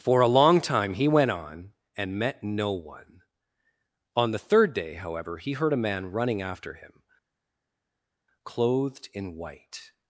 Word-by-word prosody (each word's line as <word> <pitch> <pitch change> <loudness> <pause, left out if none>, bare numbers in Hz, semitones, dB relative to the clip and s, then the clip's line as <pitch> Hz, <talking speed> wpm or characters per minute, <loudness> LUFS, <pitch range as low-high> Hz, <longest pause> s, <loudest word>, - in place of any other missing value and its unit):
For 125 0 +4
a 125 - +6
long 145 +8 +7
time 100 -9 -1
he 140 +8 +1
went 150 -4 +5
on 85 0 -8 0.2
and 100 -1 -5
met 120 +3 -3
no 105 0 -3
one. 85 -6 -12 0.9
On 120 -1 +2
the 110 - -4
third 215 0 +4
day, 80 -2 -6
however, 85 -1 -9
he 140 - -6
heard 155 +2 0
a 120 -5 -1
man 95 -3 -4
running 115 -1 -2
after 95 -2 -9
him, - - -23 1.4
clothed 130 +3 -2
in 95 -4 -10
white. 85 -1 -15
105 Hz, 155 wpm, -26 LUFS, 95-130 Hz, 1.4 s, long